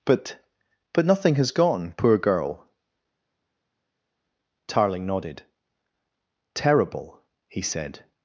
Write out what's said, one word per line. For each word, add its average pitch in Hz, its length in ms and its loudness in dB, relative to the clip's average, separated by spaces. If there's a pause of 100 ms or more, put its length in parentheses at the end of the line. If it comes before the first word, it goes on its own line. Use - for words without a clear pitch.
But - 340 0 (560)
but 165 120 2
nothing 185 300 2
has 135 160 0
gone. 104 440 -2
Poor 113 220 4
girl!" 87 500 -2 (2000)
Tarling 95 380 0
nodded. 90 380 -6 (1080)
"Terrible!" 90 680 0 (260)
he - 140 -8
said. 76 420 -8 (200)